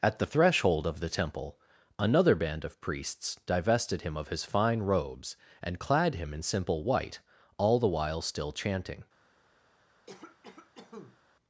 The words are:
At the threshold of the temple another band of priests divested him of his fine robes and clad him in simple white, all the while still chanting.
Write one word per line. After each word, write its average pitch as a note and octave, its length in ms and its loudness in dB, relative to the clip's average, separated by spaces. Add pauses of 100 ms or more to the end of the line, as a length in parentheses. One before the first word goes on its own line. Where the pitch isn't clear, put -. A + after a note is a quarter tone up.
At A2 140 2
the - 80 0
threshold G2 600 4
of D#2+ 120 -4
the E2 100 -4
temple D2 500 -4 (400)
another C3 340 6
band D#2+ 320 -2
of - 160 -10
priests - 640 -6
divested F#2 560 2
him D#2 160 -4
of D2+ 140 -6
his - 160 -6
fine A2+ 340 2
robes D2 560 -2 (260)
and F2+ 160 -4
clad D#3 360 2
him E2+ 180 -6
in D#2 100 -6
simple F2 420 -2
white, E2 360 -2 (380)
all A2 200 4
the A2 160 2
while D#2 280 -2
still D2 320 -6
chanting. F#2+ 500 -6 (2500)